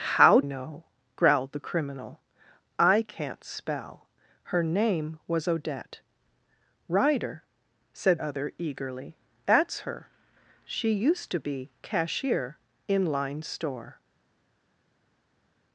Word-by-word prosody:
"How - - +10
know?" 140 +3 -8 0.3
growled 145 -5 +4
the 145 - -4
criminal. 140 -4 -5 0.6
"I 210 +4 +7
can't - - -8
spell. - - -7 0.4
Her 175 -1 +1
name 165 -3 0
was 165 0 -1
Odette." 165 -3 -4 0.9
"Rider?" 275 - +1 0.5
said 180 -4 +3
other 145 -1 -4
eagerly. 135 -2 -6 0.3
"That's - - +4
her. - - -9 0.6
She 225 -2 -1
used 275 - +1
to 175 - 0
be 135 -1 -6
cashier 165 - -1 0.3
in 195 -2 +2
Lyne's 145 +1 -3
Store." 130 -8 -6
160 Hz, 100 wpm, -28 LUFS, 140-185 Hz, 0.9 s, How